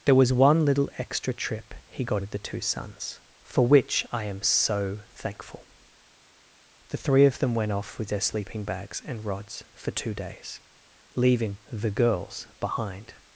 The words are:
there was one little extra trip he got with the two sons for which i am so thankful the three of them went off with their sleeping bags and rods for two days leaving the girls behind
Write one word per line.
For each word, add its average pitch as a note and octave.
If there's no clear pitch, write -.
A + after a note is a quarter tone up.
there C3+
was C3
one C#3+
little C#3
extra -
trip -
he -
got G#2+
with G2
the G#2+
two G#2
sons -
for -
which C3
i A2+
am G2
so G2+
thankful -
the -
three C3+
of C#3
them A#2+
went G#2+
off G2+
with G#2+
their G2+
sleeping G#2+
bags F#2+
and A#2
rods G2
for -
two G#2+
days -
leaving A#2
the A2
girls G2+
behind G2+